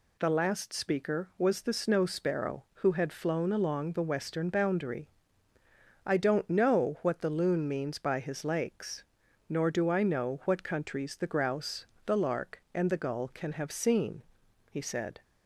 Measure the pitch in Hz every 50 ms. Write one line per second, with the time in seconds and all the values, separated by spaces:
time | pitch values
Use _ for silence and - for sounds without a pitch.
0 | _ _ _ _ - 165 160 160 165 185 208 - - _ - - - - 151 139
1 | 139 - 151 160 185 - _ - 180 190 196 - - 240 220 - - 226 214 196
2 | 185 180 - - - 147 143 139 120 - 139 139 - _ _ - - 190 170 175
3 | 175 160 - - - 170 160 165 170 185 208 214 196 160 147 143 147 165 170 175
4 | 170 160 147 135 - - - 160 165 175 175 202 202 196 185 175 151 123 123 143
5 | 151 _ _ _ _ _ _ _ _ _ _ _ _ _ _ _ - - _ _
6 | _ - 196 185 185 208 214 208 - - 170 202 226 269 254 180 127 135 151 -
7 | - 175 165 _ - 160 151 156 175 185 180 165 151 143 139 139 139 147 147 -
8 | - 147 131 131 127 135 139 - - 151 165 165 127 - _ _ - - - -
9 | - _ _ _ _ _ _ _ _ _ 160 165 160 165 160 170 170 170 170 190
10 | 208 196 160 131 123 127 135 143 - - 185 180 - - 175 151 151 - - 139
11 | 139 143 - _ 175 170 - 151 135 127 131 156 - - - - - _ _ _
12 | _ - 214 208 180 131 120 123 131 _ - - _ _ - 175 180 180 180 165
13 | - 135 117 120 127 131 - - - 151 156 160 151 143 - - - 233 233 214
14 | 147 104 - - - - _ _ _ _ _ _ _ _ _ 143 139 - - 120
15 | 113 - - - _ _ _ _ _